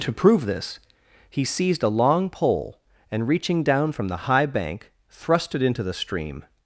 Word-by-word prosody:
To 135 - -2
prove 190 - +5
this 100 - -5 0.5
he 140 - -2
seized 180 +5 0
a 105 - +2
long 150 +11 +3
pole - - -1 0.3
and, 110 +2 -2
reaching 170 +2 +1
down 145 +1 +2
from 100 -9 -5
the 90 0 -7
high 130 +2 +4
bank, 100 - -6 0.2
thrust 165 0 0
it 150 - -2
into 130 -2 +1
the 90 - -5
stream. 75 -8 -6
135 Hz, 180 wpm, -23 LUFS, 105-165 Hz, 0.5 s, prove